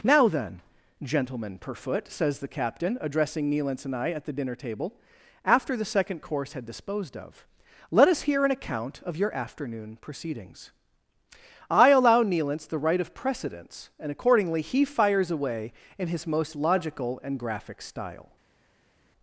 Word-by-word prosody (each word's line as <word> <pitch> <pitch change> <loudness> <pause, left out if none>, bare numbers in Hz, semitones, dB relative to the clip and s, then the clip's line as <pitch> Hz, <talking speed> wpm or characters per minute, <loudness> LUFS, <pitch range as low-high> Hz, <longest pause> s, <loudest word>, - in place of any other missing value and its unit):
"Now 280 -2 +8
then, 110 - -4 0.4
gentlemen 125 -8 -3
per - - -9
foot - - -4
says 145 -2 -2
the 140 - -7
captain, 155 - -3
addressing 150 0 0
Nealance 145 -2 -2
and 135 -1 -4
I 125 +7 -1
at 155 -4 -7
the 150 - -6
dinner 130 -3 -4
table 125 - -6 0.5
after 265 -1 +4
the 215 - -2
second 195 -4 -1
course 140 -3 -5
had 125 - -8
disposed 190 - -7
of," - - -16 0.5
let - - +9
us 355 -5 +3
hear 280 -1 +2
an 275 - +4
account 130 - -5
of 175 -4 -6
your 205 +3 +1
afternoon 115 -4 -8
proceedings." 115 - -10 1.0
I 240 +4 +9
allow 240 -4 +8
Nealance 155 -6 -1
the 155 - -3
right 160 +4 +2
of 175 - -5
precedence, 225 - -6
and 150 -1 -5
accordingly 190 -6 +3
he 260 - +2
fires 205 -9 +2
away 120 -7 -3 0.3
in 185 - -2
his 165 0 -5
most 160 0 -1
logical 150 -6 -1
and 140 -2 -4
graphic 110 -3 -7
style. - - -11
155 Hz, 160 wpm, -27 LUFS, 130-195 Hz, 1.0 s, let